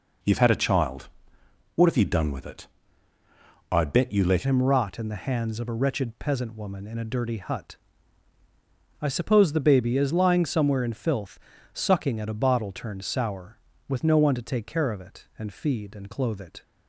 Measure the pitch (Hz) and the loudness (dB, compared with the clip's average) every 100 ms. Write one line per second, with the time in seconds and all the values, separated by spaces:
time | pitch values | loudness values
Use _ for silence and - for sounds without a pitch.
0 | _ _ - 95 123 107 - 92 71 65 | _ _ 0 4 4 4 2 2 0 -4
1 | - - - _ _ _ _ - 170 139 | -16 -20 -20 _ _ _ _ 4 4 4
2 | 82 82 78 69 73 - - _ _ _ | 2 2 0 -4 -10 -14 -20 _ _ _
3 | _ _ _ _ - _ _ 87 78 120 | _ _ _ _ -20 _ _ 0 2 2
4 | 127 101 90 92 135 131 131 135 101 - | 2 2 2 2 2 0 2 2 0 -6
5 | 110 107 - 123 113 107 117 113 135 - | -8 -6 -4 -2 -2 -4 -6 -2 -2 -2
6 | 120 - - 127 117 107 101 98 101 117 | -6 -4 -4 -4 -4 -8 -8 -8 -6 -6
7 | 113 123 117 110 - 127 - - _ _ | -4 -4 -2 -6 -4 -8 -8 -20 _ _
8 | _ _ _ _ _ _ _ _ _ _ | _ _ _ _ _ _ _ _ _ _
9 | 147 - - 214 175 151 143 135 117 131 | -4 -4 2 4 6 4 4 4 4 0
10 | 139 170 185 180 175 165 143 135 120 113 | 0 2 4 2 2 2 2 2 -2 -2
11 | 170 123 98 - - - - - - 190 | -2 -2 -4 -16 -20 -20 -18 -8 0 2
12 | 143 113 107 107 131 123 104 - 113 98 | 2 -2 -4 0 2 2 -2 -8 -8 -8
13 | - 135 113 98 90 - _ _ - 135 | -6 -4 -4 -6 -12 -20 _ _ -6 0
14 | 160 156 151 123 - 123 - 165 139 101 | 4 6 4 2 -2 -6 -4 -4 -2 -4
15 | 90 - - - 107 - 151 117 101 104 | -10 -18 -20 -10 -10 -4 -4 -2 -6 -12
16 | 98 - 123 101 90 - _ _ | -12 -4 -2 -2 -8 -16 _ _